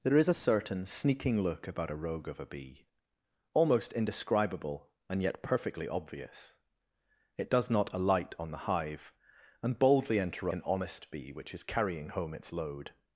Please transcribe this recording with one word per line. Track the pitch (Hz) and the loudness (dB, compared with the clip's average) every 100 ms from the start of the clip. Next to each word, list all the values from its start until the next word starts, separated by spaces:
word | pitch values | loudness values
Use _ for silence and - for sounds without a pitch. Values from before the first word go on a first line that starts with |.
There | 135 147 | 6 6
is | 160 | 6
a | |
certain | 175 - 107 - 95 92 | 6 6 4 2 -4 0
sneaking | - 143 139 135 110 | 2 2 2 2 2
look | 92 80 - | 2 -2 -6
about | 87 80 | -6 -4
a | |
rogue | 76 82 80 76 | -4 -4 -4 -6
of | 71 | -10
a | 67 | -10
bee, | 71 65 65 _ _ _ _ _ _ _ | -10 -12 -18 _ _ _ _ _ _ _
almost | 147 165 120 - | 2 4 2 2
indescribable, | 113 107 - - 104 104 90 76 71 - _ _ | -2 0 -2 2 2 2 -2 -6 -8 -12 _ _
and | 95 | -2
yet | 92 - | -2 -4
perfectly | - 127 101 - 82 | -2 -2 -2 -6 -6
obvious. | 85 80 71 67 - - - _ _ _ _ _ _ _ - | -6 -6 -12 -10 -10 -12 -14 _ _ _ _ _ _ _ -8
It | 98 | 2
does | 127 113 | 2 4
not | 113 101 | 2 2
alight | 95 95 92 - - | 0 4 2 2 -8
on | 82 | -8
the | 76 | -6
hive, | - 90 78 76 - _ _ - - _ | -2 0 -2 -8 -14 _ _ -20 -20 _
and | 120 120 | -4 4
boldly | 135 139 - 107 | 6 6 4 2
enter | 90 - 90 | 2 -2 -2
an | 87 - | -2 -2
honest | 95 90 - - | -2 0 -2 -4
bee | 78 65 | -10 -10
which | 69 - | -12 -10
is | 90 | -8
carrying | - - 101 82 73 | -4 -2 0 -2 -6
home | 95 80 | -6 -6
its | 78 - | -8 -8
load. | 85 78 71 71 _ _ | -6 -6 -8 -12 _ _